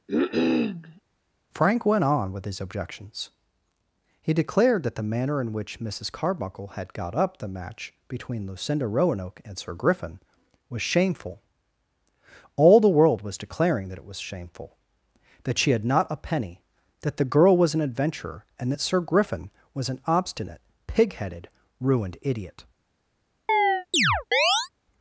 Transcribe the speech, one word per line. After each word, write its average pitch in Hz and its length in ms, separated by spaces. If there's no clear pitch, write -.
Frank 214 300
went 208 200
on 127 280
with 95 140
his 98 140
objections. 98 680
He 160 120
declared 190 500
that 117 120
the 113 60
manner 127 400
in 113 100
which 107 280
Missus 110 300
Carbuncle 110 580
had 95 260
got 87 200
up 180 240
the 107 100
match 95 460
between 120 380
Lucinda 120 420
Roanoke 104 560
and 98 140
Sir - 160
Griffin 92 460
was 117 120
shameful, 170 600
all 180 240
the 208 80
world 151 340
was 101 160
declaring 107 520
that 92 80
it - 80
was - 140
shameful, - 580
that 131 140
she 160 140
had 110 120
not 139 260
a 156 60
penny, 101 460
that 120 140
the 143 80
girl 165 340
was 165 160
an 160 80
adventurer, 135 640
and 123 140
that 143 100
Sir - 200
Griffin 175 500
was 131 140
an 131 180
obstinate, 160 540
pig 220 280
headed, 90 340
ruined 120 420
idiot. 110 420